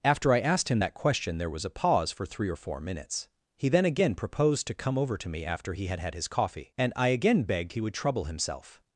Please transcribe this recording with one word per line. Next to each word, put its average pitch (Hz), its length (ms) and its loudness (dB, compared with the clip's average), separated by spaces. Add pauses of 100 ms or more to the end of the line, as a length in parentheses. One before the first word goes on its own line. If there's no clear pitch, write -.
After 143 300 4
I 120 60 6
asked 156 300 0
him 120 100 4
that 95 180 2
question 95 440 0
there 85 120 -2
was 78 140 -6
a 95 60 -4
pause 95 420 2
for 101 120 -6
three 98 240 -4
or 85 60 -2
four 76 260 -8
minutes. 80 500 -8 (280)
He 139 120 0
then 180 180 6
again 143 280 2
proposed 147 520 0
to 110 80 -4
come 131 240 -2
over 127 180 -2
to - 120 -8
me 80 140 -6
after 85 300 -4
he 95 140 -4
had 90 120 -4
had 82 140 -4
his 85 140 -6
coffee, - 500 -2
and 123 180 0
I 127 140 2
again 131 340 4
begged 87 300 -2
he 113 80 -2
would 110 140 -4
trouble 117 300 -2
himself. 76 580 -8 (120)